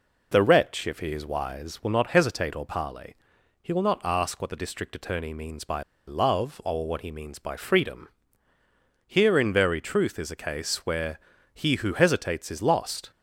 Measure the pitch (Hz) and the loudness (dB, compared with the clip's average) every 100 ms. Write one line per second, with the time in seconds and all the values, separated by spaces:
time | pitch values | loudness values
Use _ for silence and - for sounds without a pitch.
0 | _ _ _ 104 104 170 - - - 76 | _ _ _ 4 8 6 6 -4 -6 -4
1 | 82 76 73 73 67 67 80 - 107 113 | -6 -6 -4 -4 -4 -8 -12 -8 -2 0
2 | 120 175 139 - 82 76 73 87 73 64 | 4 4 4 -2 -4 -4 -6 -4 -4 -8
3 | - - _ _ _ _ - 170 208 190 | -16 -20 _ _ _ _ -4 0 0 0
4 | 87 87 87 - - 85 90 - - - | 0 0 0 -4 -8 -6 -8 -8 -10 -10
5 | - 87 80 78 78 78 - 76 - _ | -4 -4 -4 -8 -8 -10 -6 -6 -6 _
6 | - 73 131 92 131 - - 82 80 82 | -10 0 2 2 -2 -6 -4 -2 -2 -4
7 | 85 78 76 69 73 73 - 185 147 65 | -6 -10 -12 -10 -10 -10 0 2 2 -10
8 | - _ _ _ _ _ _ _ _ _ | -20 _ _ _ _ _ _ _ _ _
9 | _ 180 214 165 117 98 92 85 - 208 | _ 4 6 6 4 4 4 2 -2 0
10 | 151 - 80 82 - 76 82 - - 82 | 0 -2 -10 -8 -8 -6 -6 -4 -2 -2
11 | 80 78 _ _ _ - 151 127 104 - | -4 -8 _ _ _ -4 0 0 0 4
12 | 175 135 - 82 - 82 120 165 - - | 4 4 -2 -6 -6 -4 0 0 -2 -10
13 | - _ | -12 _